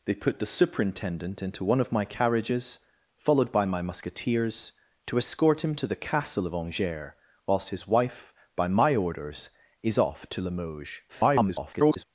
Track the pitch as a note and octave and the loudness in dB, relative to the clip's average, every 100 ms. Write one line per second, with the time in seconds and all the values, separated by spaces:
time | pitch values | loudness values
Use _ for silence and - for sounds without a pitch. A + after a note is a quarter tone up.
0 | - G2+ C#3 - G#2+ - F3 - G2+ F#2 | -4 -2 -2 0 2 4 4 2 -2 -2
1 | F#2+ E2+ E2+ G2 F#2+ - F#2+ B2+ A#2+ A2+ | -6 -4 -6 -6 -6 -2 2 2 2 0
2 | G2+ - A#2+ A#2 A2 B2 B2 - _ _ | -2 0 2 2 0 -2 -2 -6 _ _
3 | _ _ - C#3+ A#2+ G#2+ G2 F2+ F2+ - | _ _ 2 4 4 2 2 -2 -2 -4
4 | F2+ - - A#2 A2+ - - _ _ _ | -4 -4 0 0 0 -2 -4 _ _ _
5 | - A#2+ - - D#3 D3+ D#3+ D3 G#2+ G2 | -4 0 2 4 4 4 0 -2 -2 -4
6 | - D3+ - - F2+ E2+ E2+ E2 F#2 D#2 | -2 -2 0 -2 -2 -2 -4 -2 -2 -2
7 | C#2+ - _ _ - F#2+ - F#2 - A2+ | -10 -16 _ _ 0 0 0 -6 2 2
8 | B2 - - _ _ - F2+ G2 D3 B2+ | 2 -6 -20 _ _ -4 0 4 4 2
9 | F2 D#2+ D2 D2 - _ _ _ A2+ A2 | 0 -4 -8 -10 -12 _ _ _ 0 2
10 | D#2+ D2 - - F2+ F2 E2+ D2+ C#2+ - | 2 -2 -8 -6 -4 -4 -6 -10 -12 -14
11 | _ - B2 C#3+ G2 F2 - - D3+ - | _ 0 2 2 0 -4 -8 2 2 2
12 | - | -6